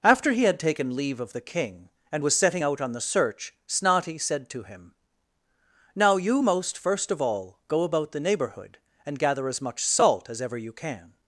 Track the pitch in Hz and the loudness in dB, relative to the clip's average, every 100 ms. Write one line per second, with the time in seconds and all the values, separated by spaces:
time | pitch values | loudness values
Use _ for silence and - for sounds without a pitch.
0 | 202 254 311 240 220 175 160 151 131 127 | 6 6 4 4 2 2 -2 -2 -4 -4
1 | 139 123 120 123 - 170 120 90 90 _ | -4 -6 -8 -8 -6 -6 -6 -8 -20 _
2 | _ 151 147 - 185 180 147 143 131 120 | _ -2 0 4 2 2 -2 -2 -4 -6
3 | - 202 123 - - _ - - 190 185 | -2 0 0 -2 -16 _ -8 0 2 2
4 | 170 160 - 147 127 127 107 95 87 _ | 0 -8 -4 -4 -6 -12 -12 -18 -20 _
5 | _ _ _ _ _ _ _ _ _ 190 | _ _ _ _ _ _ _ _ _ 4
6 | 202 196 185 269 247 180 180 - 175 196 | 4 4 2 2 4 2 -2 -4 -2 -2
7 | - 165 127 104 92 _ _ 156 170 156 | -2 -2 0 -2 -6 _ _ 0 2 0
8 | 151 147 165 202 120 - 98 - _ _ | -2 -4 -2 0 -2 -6 -18 -20 _ _
9 | - 143 147 139 135 123 131 - - - | -10 -2 0 0 -4 -4 -8 -4 -2 4
10 | 214 101 - 117 123 120 113 - 165 107 | 4 4 -6 -8 -6 -6 -10 -10 -10 -10
11 | 87 _ | -14 _